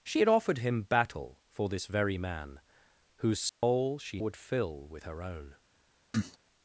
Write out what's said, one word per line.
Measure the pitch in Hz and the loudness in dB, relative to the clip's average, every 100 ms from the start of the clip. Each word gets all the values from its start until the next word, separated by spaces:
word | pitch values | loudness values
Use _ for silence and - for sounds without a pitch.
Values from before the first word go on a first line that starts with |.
She | - - | -2 2
had | 214 | 6
offered | 226 - 139 | 6 4 0
him | 123 120 | 2 0
battle | 104 120 117 - 64 65 _ | 4 4 4 -2 -10 -14 _
for | - 104 | -4 -2
this | 95 | -2
very | - 104 101 95 | 0 2 2 0
man | 92 82 71 67 _ _ _ _ _ _ | -4 -6 -8 -14 _ _ _ _ _ _
whose | 113 107 | 0 0
soul | - _ 120 123 131 143 | -4 _ 0 2 0 -4
she | - 98 | -8 -4
would | 107 - | -6 -6
fill | - 131 92 73 73 | -4 -2 -2 -6 -12
with | 78 | -12
her | 82 80 | -10 -10
own. | 92 85 71 69 _ _ _ _ _ 113 - - _ _ | -8 -10 -12 -18 _ _ _ _ _ -6 -6 -16 _ _